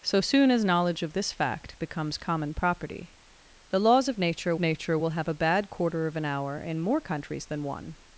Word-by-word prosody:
So 195 - +3
soon 275 +7 +6
as 240 -4 +4
knowledge 175 -2 +2
of 160 -2 -5
this 195 +1 -1
fact - - -4
becomes 155 -2 -5
common 155 -4 -3
property, 175 +1 -3 0.6
the 190 - +2
laws 250 +6 +6
of 260 - -3
nature 170 -1 0
nature 160 -1 0
will 165 +1 0
have 160 0 -4
a 165 - 0
bad 170 +6 +2
quarter 165 -2 -2
of 160 0 -4
an 160 -1 -3
hour 140 0 -3
in 160 0 -5
more 245 - +1
countries 150 - -6
than 150 -1 -6
one. 140 +3 -8
165 Hz, 205 wpm, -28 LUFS, 155-190 Hz, 0.6 s, soon